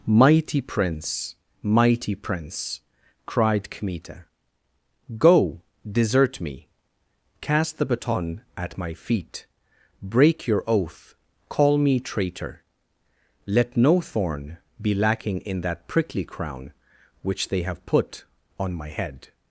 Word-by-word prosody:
"Mighty 140 +6 +6
prince, 80 -10 -3 0.3
mighty 120 0 +3
prince!" 90 -6 -5 0.5
cried 110 -3 +1
Kmita. 90 -2 -8 0.9
"Go, 165 - +6 0.2
desert 120 +4 +2
me, 75 -5 -8 0.7
cast 155 +1 0
the 150 - +1
baton 115 -8 -2 0.2
at 90 +2 -7
my 85 -3 -5
feet, 100 +1 -4 0.6
break 135 +12 +4
your 110 -3 +2
oath, 105 -7 -2 0.4
call 145 0 +4
me 140 -3 +3
traitor! 95 -7 -5 0.8
Let 120 +5 +1
no 155 +10 +6
thorn 80 - -4 0.2
be 105 -1 +1
lacking 105 -2 0
in 95 -3 -5
that 85 -1 -5
prickly 160 - -1
crown 65 -1 -9 0.5
which 95 +1 -2
they 95 -2 0
have 90 -1 -6
put - - 0 0.3
on 95 -2 -3
my 75 -3 -8
head. 70 -3 -7
105 Hz, 115 wpm, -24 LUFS, 90-125 Hz, 0.9 s, Mighty